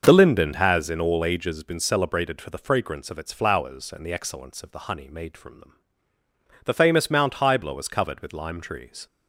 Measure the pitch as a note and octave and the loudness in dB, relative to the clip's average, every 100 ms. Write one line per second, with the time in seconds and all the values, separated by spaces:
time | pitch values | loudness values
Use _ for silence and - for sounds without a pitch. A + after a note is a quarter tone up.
0 | - F#3 F#3 G2+ D#2 D2 F#2 F2 D2+ D#2+ | 10 10 8 6 0 2 2 2 0 -2
1 | E2 E2+ E2+ F2 F2 D#2 - E2+ - G#2 | 0 2 0 -2 -4 -8 -10 -6 -2 0
2 | F2+ E2+ E2 D2+ - E2+ - B2+ - D2+ | 0 -2 -4 -8 -12 -14 -2 -2 0 -10
3 | - D#2 - - G#2+ F#2+ C2 C2 - - | -10 -14 -14 -2 2 2 -2 -12 -14 -12
4 | D#2+ F2 - - C2 - - - - G2 | -8 -6 -6 -12 -14 -16 -16 -14 -10 -10
5 | C2+ D#2+ E2 - - - - _ _ _ | -10 -12 -12 -12 -20 -20 -20 _ _ _
6 | _ _ _ _ _ _ - A#2+ E3 E3 | _ _ _ _ _ _ -6 2 4 4
7 | - D3 C#3+ - C3+ C3 D2 C2+ - - | 2 0 0 2 2 2 -2 -8 -6 -4
8 | E2+ C#2 D2+ D2+ D#2+ E2+ - C2 B1 - | -4 -6 -10 -8 -8 -8 -10 -14 -14 -20
9 | - _ | -20 _